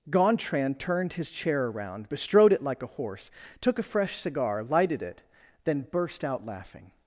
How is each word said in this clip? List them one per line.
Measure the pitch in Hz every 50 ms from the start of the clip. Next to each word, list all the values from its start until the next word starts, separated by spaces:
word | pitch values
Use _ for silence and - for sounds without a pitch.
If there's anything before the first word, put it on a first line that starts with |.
| _ 151
Gontran | 143 185 185 208 233 226 - - 170 143 135 135 139 139
turned | - 180 175 180 185 170 -
his | 170 151 -
chair | - - - 170 147 143 127
around, | 117 107 107 101 95 92 107 107
bestrode | - 147 139 - - - 208 214 208 196
it | - 135
like | 139 131 -
a | 127
horse, | - - - 131 104 95 - - - - - - - - -
took | - 247 247 -
a | 214
fresh | - - 208 196 180 - -
cigar, | - 175 139 143 127 110 104 107
lighted | 110 120 151 165 190 175 160 113
it, | 98 87 90 - _ _ _ _ _ _ _ _ _
then | 160 151 139 131 -
burst | - 175 175 160 - - -
out | 139 131 113 98
laughing. | 110 101 92 92 - - 71 95 95 _ _ _